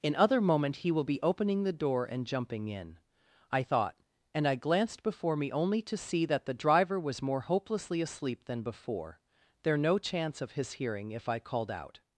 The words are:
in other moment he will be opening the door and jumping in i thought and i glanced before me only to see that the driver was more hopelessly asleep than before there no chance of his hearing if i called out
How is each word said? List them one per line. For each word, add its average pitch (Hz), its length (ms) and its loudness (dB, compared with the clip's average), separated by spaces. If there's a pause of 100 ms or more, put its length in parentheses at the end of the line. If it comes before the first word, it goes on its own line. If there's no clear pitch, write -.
in 147 120 0
other 220 260 6
moment 147 360 4
he 175 140 0
will 156 120 2
be 143 180 -2
opening 196 420 0
the 196 100 0
door 139 320 0
and 127 200 -4
jumping 120 420 -4
in 90 300 -8 (540)
i 135 100 2
thought 117 380 0 (360)
and 151 140 2
i 135 80 4
glanced 170 480 0
before 170 320 -2
me 143 160 -2
only 185 320 0
to - 140 -6
see 165 280 0
that 156 200 0
the 131 80 -4
driver 170 460 4
was 147 220 -4
more 135 200 -2
hopelessly 185 600 -2
asleep 139 440 -4
than 120 180 -6
before 101 560 -6 (440)
there 156 140 2
no 160 220 4
chance 160 420 -4
of 127 120 -6
his 139 200 -4
hearing 110 380 -4
if 113 160 -8
i 117 120 0
called 113 320 -4
out 78 280 -8 (200)